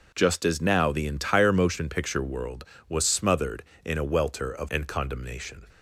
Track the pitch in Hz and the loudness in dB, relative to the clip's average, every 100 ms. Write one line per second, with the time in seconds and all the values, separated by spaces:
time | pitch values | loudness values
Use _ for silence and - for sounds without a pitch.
0 | _ - 90 - 85 78 90 95 78 76 | _ 2 2 4 0 0 2 4 2 0
1 | 73 71 - 101 104 95 90 - 80 - | -2 -4 2 4 6 6 4 2 -4 -4
2 | 78 69 67 65 62 64 - - _ 80 | -4 -4 -4 -6 -8 -10 -16 -20 _ -2
3 | - - 101 87 69 - - - - 78 | 0 2 2 2 2 -6 -14 -14 -4 -2
4 | 71 80 71 - 67 - 76 78 73 - | 2 2 2 -2 -8 -6 -4 -4 -4 -4
5 | 69 64 62 60 - - - - | -4 -6 -8 -10 -12 -14 -20 -20